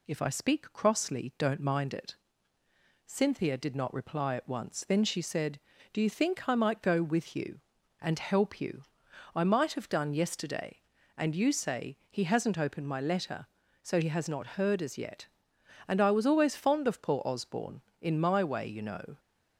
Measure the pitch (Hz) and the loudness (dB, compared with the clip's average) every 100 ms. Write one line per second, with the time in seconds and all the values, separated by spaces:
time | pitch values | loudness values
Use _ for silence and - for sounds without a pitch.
0 | - 151 143 - - 302 - - 214 220 | -6 -4 -2 0 0 0 -2 2 2 2
1 | - 127 123 _ 147 135 139 139 139 - | -2 -4 -6 _ 0 0 0 0 -2 -6
2 | - - _ _ _ _ _ _ _ _ | -10 -20 _ _ _ _ _ _ _ _
3 | - - 277 262 160 131 151 131 127 131 | -16 0 0 2 0 0 -2 -2 -2 -4
4 | - 156 139 123 - 123 - - - 196 | -6 -2 -2 -2 -4 -6 -6 -10 2 2
5 | 214 185 160 165 151 147 _ _ - - | 4 0 -2 -2 -2 -6 _ _ -6 0
6 | 214 - 339 370 - 247 214 233 190 170 | 0 2 0 0 0 2 2 2 2 2
7 | 165 165 - 139 - - _ _ _ _ | 2 0 -2 -8 -8 -10 _ _ _ _
8 | 160 160 - 196 208 - - - - _ | -4 -2 0 2 2 -2 -8 -8 -18 _
9 | _ - - 165 175 226 302 - - 165 | _ -20 -8 0 2 4 2 -2 -2 -2
10 | 147 147 170 - 147 - - - _ _ | 0 0 -2 -4 -6 -6 -8 -14 _ _
11 | _ - 160 156 254 285 - 123 - 139 | _ -4 -2 2 2 2 -2 -4 -6 -12
12 | _ - 175 233 233 170 147 - 143 135 | _ -2 2 2 2 0 -2 -2 -6 -2
13 | 143 180 - - - _ _ _ - 175 | 0 -2 -4 -10 -12 _ _ _ 0 0
14 | 160 160 160 143 - - 196 202 143 - | 2 0 -2 -6 -6 -2 0 0 -2 -6
15 | 110 - - _ _ _ _ - - 190 | -10 -12 -20 _ _ _ _ -20 -2 4
16 | 202 208 240 311 302 - 277 302 254 - | 4 6 4 6 4 2 2 4 2 -2
17 | - 139 - 123 - 117 110 - _ _ | -2 0 0 -4 -6 -8 -8 -12 _ _
18 | 170 156 170 196 175 117 110 107 107 92 | -2 2 2 2 2 -2 -4 -6 -8 -8
19 | - 147 _ _ _ | -10 -16 _ _ _